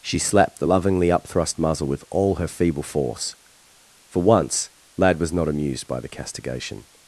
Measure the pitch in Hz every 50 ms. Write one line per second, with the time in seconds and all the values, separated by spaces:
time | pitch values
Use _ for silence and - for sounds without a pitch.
0 | - - - 82 - - - 101 87 - - - 71 80 92 95 85 98 95 90
1 | 87 85 87 - - - - 90 80 - - - 82 80 80 - 78 67 71 69
2 | - _ - 90 98 98 92 - 87 76 - - 90 87 73 71 71 - - 76
3 | 69 60 58 - - - - _ _ _ _ _ _ _ _ _ _ _ _ _
4 | _ _ - 92 87 104 113 95 71 - - - - - _ _ _ _ _ -
5 | 95 92 87 78 85 78 85 87 82 78 73 73 73 71 65 62 - - 64 62
6 | 57 - - - 64 - - - 57 64 62 64 - - - 50 - _ _ _
7 | _